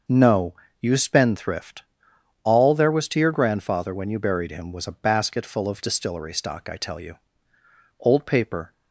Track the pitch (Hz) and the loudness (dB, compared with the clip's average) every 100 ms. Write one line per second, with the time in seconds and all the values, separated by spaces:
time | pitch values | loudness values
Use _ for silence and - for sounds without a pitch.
0 | - 127 123 101 87 _ _ _ 117 135 | 2 4 6 4 -2 _ _ _ -2 0
1 | - 143 123 104 - 82 - - _ _ | 4 4 4 0 -4 -6 -8 -20 _ _
2 | _ _ _ _ 110 113 135 151 156 156 | _ _ _ _ 2 4 4 4 2 0
3 | 151 156 160 156 120 104 - 90 87 95 | -2 0 0 2 0 0 -2 -4 -4 -6
4 | 98 110 104 90 85 80 85 90 98 90 | -6 -4 -2 -2 -4 -8 -10 -10 -12 -4
5 | 110 110 104 120 - 110 101 101 117 - | 0 2 0 -6 -6 -4 -4 -4 0 0
6 | 101 87 78 85 - 76 - 82 - 85 | 0 -8 -8 -6 -6 -8 -10 -10 -8 -8
7 | 82 85 _ _ _ _ _ _ _ _ | -10 -16 _ _ _ _ _ _ _ _
8 | 117 143 - 131 110 87 80 _ _ | 2 2 2 0 0 -8 -10 _ _